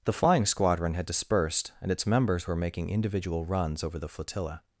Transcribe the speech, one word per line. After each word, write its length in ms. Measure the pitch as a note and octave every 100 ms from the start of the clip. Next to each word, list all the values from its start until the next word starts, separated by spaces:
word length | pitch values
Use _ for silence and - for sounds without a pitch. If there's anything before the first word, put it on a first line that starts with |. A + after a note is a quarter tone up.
The 80 | -
Flying 340 | - E3 F3+ G2+
squadron 480 | - F#2+ E2+ E2+
had 100 | E2
dispersed, 680 | E2+ E2 - G#2 D#2+ - - -
and 120 | F#2+
its 160 | F2+ -
members 400 | B2 A#2 F2+ F2+
were 80 |
making 340 | E2+ E2+ F2 E2+
individual 560 | G2+ A2 G2 F2+ E2
runs 380 | E2 F#2+ E2 D#2
over 160 | D#2+ E2
the 100 | D#2+
flotilla. 540 | - D#2 G#2 E2 D#2+ _ _